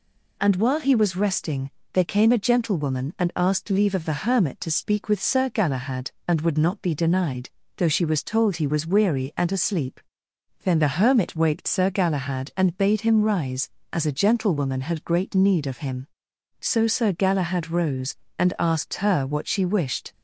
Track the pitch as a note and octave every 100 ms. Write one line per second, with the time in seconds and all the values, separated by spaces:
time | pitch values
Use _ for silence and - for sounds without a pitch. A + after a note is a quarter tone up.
0 | _ _ _ _ G3+ F#3 A3+ D4+ C#4 A#3+
1 | G#3 F3+ G3+ - - C3+ C3+ - - F#3
2 | F3 G#3 A3 A#3+ - A#3+ A3+ E3+ C#3+ C3
3 | C3+ - F3 - F3+ G3 - G3 G#3 F#3
4 | D#3+ C#3+ G#3+ B3 D#3 - E3 - - G#3
5 | - G#3 - C4 C4 - E3 C3 C3 B2+
6 | B2+ _ - E3 E3 D3 D#3+ G3 F3 D3
7 | E3 F#3 E3+ B2+ B2+ _ _ - E3 -
8 | D#3+ D#3 - A3 A3+ E3+ D3 D3 D#3+ G3+
9 | G#3 C3+ C3 - F3 F#3+ - F#3 C3 -
10 | _ _ _ _ _ _ F#3+ E3 D3 D3+
11 | A3 C4 - D#3+ D#3+ D3+ - - F#3 F#3+
12 | F3 D3 C3 C3 C3+ - F#3 - G3 G#3+
13 | A3+ A3 G#3+ G3 C3+ C3 - - - F3
14 | D3 C#3 G3+ A#3 G#3 D3 C#3 C3 C#3 E3
15 | - E3+ F#3+ F#3+ G3 F3+ C#3 B2+ C#3 B2+
16 | C3+ _ _ _ _ _ - A3+ A3 -
17 | A3 E3+ F#3+ G3 E3+ F3+ D#3+ E3+ E3 C3
18 | C3 - - - F3+ - E3+ D#3+ - -
19 | G3+ E3 C3+ D3 - - F3+ G3+ C3+ -
20 | - _